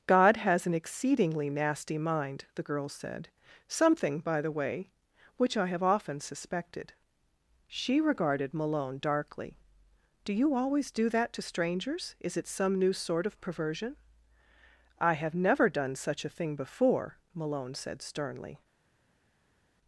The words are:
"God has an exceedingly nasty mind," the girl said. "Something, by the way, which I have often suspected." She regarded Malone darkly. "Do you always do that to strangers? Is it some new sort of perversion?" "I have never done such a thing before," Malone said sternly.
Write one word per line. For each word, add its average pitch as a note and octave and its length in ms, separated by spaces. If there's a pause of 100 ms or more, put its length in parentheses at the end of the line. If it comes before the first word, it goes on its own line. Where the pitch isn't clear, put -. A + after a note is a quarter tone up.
"God F#3+ 300
has F#3 280
an F3+ 80
exceedingly E3 760
nasty D3+ 500
mind," D3+ 460 (100)
the D#3+ 80
girl D3 260
said. - 400 (380)
"Something, B3 520
by D#3+ 220
the D#3 100
way, D3 380 (480)
which B3+ 180
I G3 120
have F3+ 160
often F#3 360
suspected." - 720 (760)
She - 340
regarded C#3+ 500
Malone D3+ 460
darkly. D3 600 (680)
"Do G#3 80
you C4+ 220
always C4+ 340
do A3+ 200
that A#3 240
to - 80
strangers? F#3 760
Is - 160
it E3+ 120
some F#3+ 320
new F#3 140
sort F3 340
of - 140
perversion?" E3+ 540 (1040)
"I E3+ 140
have D#3 220
never G#3 340
done C3+ 260
such - 300
a D3 80
thing D#3 220
before," C#3+ 640 (180)
Malone D3 400
said - 260
sternly. C#3 580 (1300)